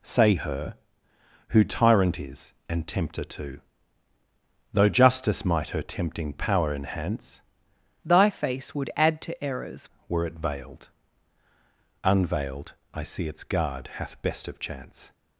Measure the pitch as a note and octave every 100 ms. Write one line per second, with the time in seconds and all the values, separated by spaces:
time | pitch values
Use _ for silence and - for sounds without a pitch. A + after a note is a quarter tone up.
0 | - - A2 E2+ D#2 C#2 D#2 - _ _
1 | _ _ _ _ _ A2 G#2 - A#2 G#2+
2 | F#2 F2 C#2 C2+ - _ - E2+ D#2+ F2+
3 | D#2+ - D2 - C#2+ C2 _ _ _ _
4 | _ _ _ _ _ _ _ G2 G#2 G#2
5 | B2+ - - G2 F2+ E2 - D#2+ - -
6 | E2+ - D2+ - - F#2+ D#2 D2 C2+ D#2
7 | E2 A2+ - - _ _ _ _ _ _
8 | D#3 F3 G#3 - C#3 B2+ - D3 C3+ -
9 | D#3 D#3 - - C#3+ B2+ B2+ C3+ - _
10 | _ E2+ E2+ D#2+ D2+ C#2+ C2 C2+ - _
11 | _ _ _ _ _ _ _ _ _ _
12 | F#2+ G2 F2 E2 C#2 C#2 - _ _ D#2
13 | D2 - D#2+ C#2+ - F2+ D#2 C2+ C2 -
14 | E2+ - - - - - - C2+ - -
15 | - _ _